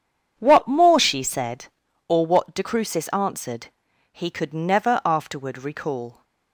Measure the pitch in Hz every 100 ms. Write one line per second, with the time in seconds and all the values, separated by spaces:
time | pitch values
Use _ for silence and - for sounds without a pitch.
0 | _ _ _ _ 226 302 - 285 349 320
1 | - 135 131 - 120 123 - _ _ _
2 | - 165 165 175 - - 190 226 214 170
3 | - 196 196 - - 117 - _ _ _
4 | _ - 175 - 151 160 170 202 240 240
5 | 170 156 - 147 135 127 135 151 160 131
6 | 120 120 _ _ _